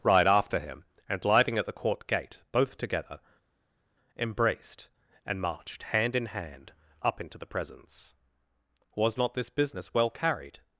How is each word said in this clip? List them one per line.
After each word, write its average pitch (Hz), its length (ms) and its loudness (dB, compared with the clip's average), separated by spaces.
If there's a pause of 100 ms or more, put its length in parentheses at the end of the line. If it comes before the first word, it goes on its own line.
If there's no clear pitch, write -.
Ride 92 240 8
after 98 320 4
him, 73 260 -10 (220)
and, 98 160 -4
lighting 117 340 4
at 104 80 0
the - 80 -6
court - 360 -4
gate 87 440 -4
both 131 260 0
together, 85 420 -6 (1000)
embraced, 113 720 -2 (380)
and 95 160 -4
marched - 420 -6
hand 117 320 0
in 123 100 0
hand 76 460 -10 (300)
up - 180 -2
into 85 180 -12
the 80 80 -12
presence. - 680 -10 (840)
Was 110 220 0
not 123 160 0
this 123 160 -4
business 139 440 -4
well 117 160 4
carried? 92 500 -6 (200)